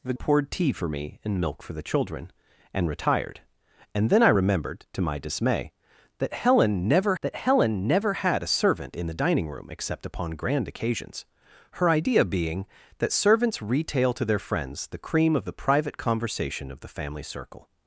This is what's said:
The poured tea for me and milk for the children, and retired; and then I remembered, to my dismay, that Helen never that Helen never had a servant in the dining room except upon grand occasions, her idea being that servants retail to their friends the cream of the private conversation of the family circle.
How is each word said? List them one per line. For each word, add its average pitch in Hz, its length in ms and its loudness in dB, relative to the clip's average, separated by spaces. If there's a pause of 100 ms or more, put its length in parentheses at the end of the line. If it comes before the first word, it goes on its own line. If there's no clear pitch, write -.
The 127 100 -2
poured 147 380 2
tea 160 220 0
for 87 160 -4
me 73 340 -6
and 101 180 0
milk 78 220 -2
for - 100 -10
the 78 120 -6
children, 98 480 -4 (420)
and 87 140 2
retired; - 540 -2 (520)
and 107 160 2
then 220 140 6
I 127 140 6
remembered, 90 580 0
to 95 80 -2
my 76 160 0
dismay, 76 560 -2 (440)
that - 140 -4
Helen 107 560 2
never 185 320 2
that - 140 -4
Helen 113 540 2
never 196 260 2
had 151 300 -2
a - 120 -2
servant 87 400 0
in 87 100 -4
the 82 160 -4
dining 135 280 2
room 64 200 -10
except - 380 -8
upon 85 240 -4
grand 110 360 -2
occasions, - 600 -6 (460)
her 175 180 2
idea 165 340 4
being 87 400 -2 (320)
that - 160 -2
servants 220 480 2
retail 127 540 0
to - 100 -2
their 104 140 2
friends 69 480 -4
the - 100 -10
cream 160 380 2
of 107 100 0
the - 80 -6
private 147 460 0
conversation 107 720 -2
of 67 100 -12
the - 80 -14
family 73 340 -6
circle. - 460 -12 (180)